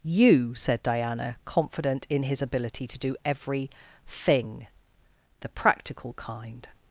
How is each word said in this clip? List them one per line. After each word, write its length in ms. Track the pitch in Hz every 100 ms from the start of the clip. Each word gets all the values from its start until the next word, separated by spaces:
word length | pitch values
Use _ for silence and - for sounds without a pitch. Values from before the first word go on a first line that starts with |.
'You!' 520 | 160 175 247 147 120
said 260 | 123 - 117
Diana, 560 | 127 117 117 117 123 120
confident 600 | - - 147 - 147 135 -
in 140 | 143
his 180 | 135 139
ability 460 | 139 131 120 - 127
to 100 | -
do 180 | 131 127
every 460 | 147 139 - 139 135 - - - -
thing 600 | - - 139 110 120 110 _ _ _ _ _ _ _
the 80 | -
practical 640 | - 220 - - 139 123
kind. 540 | - - 110 113 120 - _ _